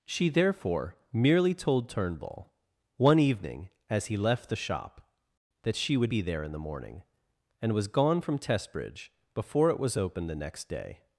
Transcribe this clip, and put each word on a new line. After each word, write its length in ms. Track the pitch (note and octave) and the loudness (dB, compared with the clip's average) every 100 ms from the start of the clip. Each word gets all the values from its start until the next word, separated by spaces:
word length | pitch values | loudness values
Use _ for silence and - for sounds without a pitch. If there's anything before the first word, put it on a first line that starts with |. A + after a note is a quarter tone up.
She 240 | - - F3 | -10 0 2
therefore 680 | D3+ F#3+ F#3+ F#2 E2+ C#2 - _ | 4 2 0 -2 -2 -4 -12 _
merely 400 | A#2 C3 F3 F3+ | 2 4 4 2
told 360 | F3+ - C3 A#2+ | 0 2 0 0
Turnbull, 640 | - F2+ D#2+ - - - _ _ _ _ - | -4 -4 -4 -10 -12 -18 _ _ _ _ 4
one 220 | C3 D#3+ | 6 8
evening 500 | C#3 A2+ D#2+ B1 F#2+ _ _ | 6 2 -6 -10 -14 _ _
as 180 | G#2+ - | -2 0
he 100 | G#2 | 0
left 320 | G#2 B2 - | 0 0 -4
the 60 | |
shop, 580 | A2+ - F#2+ - - _ _ _ _ _ _ | -6 -4 -4 -6 -18 _ _ _ _ _ _
that 120 | A#2 | -4
she 220 | - - C3+ | -4 0 2
would 160 | A#2 | 2
be 120 | A2+ | 0
there 220 | F2 D#2+ | 0 -4
in 100 | D#2 | -4
the 60 | D2+ | -6
morning, 440 | D#2 C#2+ G#1+ C#2 - _ _ _ _ _ | -6 -8 -10 -16 -20 _ _ _ _ _
and 120 | A2+ | 0
was 160 | G#2+ G2+ | 0 0
gone 320 | C#3 D3 E3+ | 2 4 2
from 180 | E3+ C#3+ | 0 -4
Testbridge 720 | - G#2+ - D#2 G#1+ C2+ - _ _ | 0 -2 -2 -8 -8 -12 -20 _ _
before 380 | - - C#3+ D#3+ | -8 -2 2 2
it 80 | - | 2
was 180 | C3+ A2 | -2 -2
opened 320 | F#2 - E2 | -4 -4 -6
the 60 | |
next 340 | D2+ D2 - - | -6 -8 -10 -10
day. 360 | D2 G1+ - _ | -10 -10 -16 _